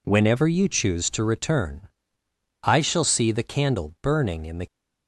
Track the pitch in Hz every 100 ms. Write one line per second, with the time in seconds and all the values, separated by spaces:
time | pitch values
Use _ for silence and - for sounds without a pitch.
0 | - 104 107 120 160 170 196 - 104 85
1 | 87 - 110 113 - 156 82 71 98 _
2 | _ _ _ _ _ _ - 131 151 175
3 | 147 - 113 113 - - 143 113 78 -
4 | 139 151 117 82 78 85 87 _ _ _